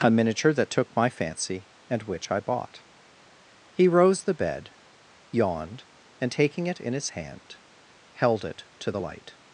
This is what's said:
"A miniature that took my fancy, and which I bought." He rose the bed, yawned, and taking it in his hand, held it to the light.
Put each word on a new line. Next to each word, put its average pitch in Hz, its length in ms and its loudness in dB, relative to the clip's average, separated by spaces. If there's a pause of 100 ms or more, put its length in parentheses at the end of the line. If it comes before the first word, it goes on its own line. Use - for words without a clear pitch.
"A 123 60 6
miniature 113 440 4
that 131 180 0
took - 240 -2
my 120 140 4
fancy, 92 600 -8 (180)
and 113 140 -2
which 95 280 -6
I 98 80 0
bought." - 440 -6 (880)
He 185 160 4
rose 180 360 6
the 190 100 -2
bed, 82 380 -4 (580)
yawned, 95 560 -2 (340)
and 127 120 -2
taking 151 340 0
it 180 140 -6
in 120 140 -6
his 139 180 -6
hand, - 480 -14 (560)
held 113 320 2
it - 200 -10 (140)
to 110 120 -4
the 101 120 -4
light. - 380 -10 (160)